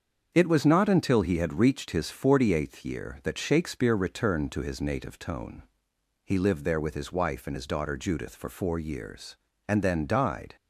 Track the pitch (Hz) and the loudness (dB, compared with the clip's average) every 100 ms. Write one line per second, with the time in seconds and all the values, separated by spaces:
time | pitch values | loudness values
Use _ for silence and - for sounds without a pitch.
0 | _ _ _ 165 175 160 147 165 208 185 | _ _ _ 2 4 4 6 6 6 4
1 | - 117 85 82 82 73 127 139 - 85 | 4 2 4 0 0 4 4 4 -4 -4
2 | - - 135 139 117 80 71 - 64 60 | -4 -2 2 4 4 2 0 -8 -8 -8
3 | 50 67 80 - - 151 175 - 123 110 | -10 -6 -6 -4 0 0 0 0 2 2
4 | 92 - 113 82 69 - 69 67 73 69 | 0 0 0 0 -2 -4 -6 -4 -4 -4
5 | 64 - - 71 57 - - _ _ _ | -8 -12 -10 -8 -10 -14 -20 _ _ _
6 | _ _ _ 98 98 82 73 80 76 73 | _ _ _ 0 2 0 0 -2 -2 -6
7 | 71 87 85 65 - 71 - 80 73 69 | -6 -2 -2 -4 -8 -8 -6 -6 -4 -4
8 | 98 76 58 - - - 95 85 78 65 | -4 -4 -6 -12 -14 -6 -4 -4 -6 -8
9 | 52 50 - - _ _ - 104 95 85 | -10 -14 -18 -20 _ _ -2 0 2 0
10 | 71 113 123 58 50 - | 0 0 0 -4 -12 -20